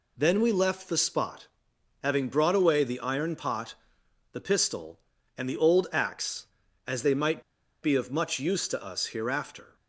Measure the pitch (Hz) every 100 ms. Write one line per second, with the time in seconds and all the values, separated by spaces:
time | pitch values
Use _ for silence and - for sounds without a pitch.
0 | _ - 151 202 233 190 185 185 - 160
1 | - - 98 - - _ _ _ _ _
2 | 139 139 127 139 156 196 180 151 127 123
3 | 123 135 160 160 139 110 117 - _ _
4 | _ _ _ - - 196 - 92 80 85
5 | _ _ _ - 127 147 160 180 185 156
6 | 104 - - - - _ _ _ - 127
7 | 143 135 151 160 _ _ _ _ 156 135
8 | 107 143 160 - 147 190 - 131 98 87
9 | - 113 113 139 - - 110 _